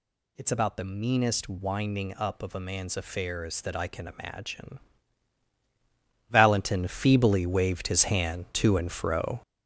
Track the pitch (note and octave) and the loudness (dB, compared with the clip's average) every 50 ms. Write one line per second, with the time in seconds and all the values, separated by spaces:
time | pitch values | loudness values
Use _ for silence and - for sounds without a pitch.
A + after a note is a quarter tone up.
0 | _ _ _ _ _ _ _ - - - B2+ A#2 A2 G#2 - - G2 F#2+ F#2+ G2+ | _ _ _ _ _ _ _ -10 -4 -4 0 0 0 -2 -2 -6 -8 -6 -6 -4
1 | A2 B2 C3 B2+ B2 A#2+ A2+ - - - F#2+ F#2 G2 F#2+ G2 G#2 G#2+ G#2 G2+ G2+ | -2 0 0 2 2 0 0 -2 -4 -8 -10 -6 -4 -4 -2 -2 -2 -2 -2 -4
2 | G2 F#2+ - - A2 G2 - _ - G2+ - F#2+ F#2 F#2 G2 F#2+ F#2+ F#2 - G2 | -4 -6 -4 -4 -4 -4 -4 _ -10 -8 -8 -8 -8 -6 -6 -8 -6 -6 -6 -8
3 | - - - G#2 F#2 F2+ F2 E2+ E2 D#2+ - - - F#2+ F2 F2 F2 F#2 - - | -8 -6 -6 -6 -4 -4 -6 -6 -8 -8 -8 -8 -8 -6 -4 -4 -6 -6 -8 -12
4 | F2+ D#2 - - - - - F#2 G2+ - - - - - - C3+ - _ _ _ | -12 -12 -12 -12 -14 -12 -12 -12 -12 -12 -12 -12 -14 -16 -16 -18 -20 _ _ _
5 | _ _ _ _ _ _ _ _ _ _ _ _ _ _ _ _ _ _ _ _ | _ _ _ _ _ _ _ _ _ _ _ _ _ _ _ _ _ _ _ _
6 | _ _ _ _ _ _ A#2 A2 A2 G#2+ G#2 G2 - - G#2 F#2 F2+ F#2 - - | _ _ _ _ _ _ 8 8 8 8 8 4 0 -2 -2 -2 -2 -4 -6 2
7 | - C3+ C3+ B2+ A#2+ G#2+ G2+ F#2+ F2 F2 F#2 F#2+ F#2 F#2 F#2 F2+ - - F#2 F2 | 6 6 8 8 8 6 4 4 2 0 2 2 2 2 0 -2 -4 -2 0 0
8 | - - G#2+ F#2+ E2+ E2 E2 F2+ F2 - - - - A2+ G2 F2 E2 F2 - - | 2 2 2 0 0 -2 -4 -6 -10 -8 -4 2 4 4 4 4 0 -2 -6 -4
9 | - F2+ D#2+ E2 - - - A#2+ - _ _ _ _ | -2 -2 0 0 -2 -2 -4 -8 -10 _ _ _ _